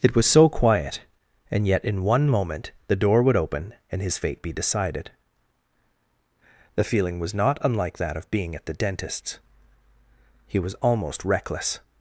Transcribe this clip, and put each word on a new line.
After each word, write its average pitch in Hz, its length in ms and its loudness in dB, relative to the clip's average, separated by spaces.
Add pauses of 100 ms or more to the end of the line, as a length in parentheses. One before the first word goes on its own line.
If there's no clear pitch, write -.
It 127 140 4
was 117 100 4
so 156 240 8
quiet, 107 520 0 (500)
and 104 160 0
yet 95 180 2
in 98 180 -2
one 123 260 2
moment 90 420 -2 (160)
the 101 80 4
door 104 260 4
would 123 160 4
open, 80 380 -2 (160)
and 92 100 -4
his 95 160 -4
fate - 280 -4
be 82 120 -8
decided. 82 580 -4 (1600)
The 104 80 2
feeling 90 360 -2
was 87 140 -4
not 107 300 0
unlike 107 340 -2
that 80 180 -4
of 80 140 -10
being 87 260 -4
at - 120 -12
the 78 80 -6
dentist's; - 640 -6 (1080)
he 104 120 -2
was 90 160 -6
almost 110 500 -2
reckless. - 540 -4 (220)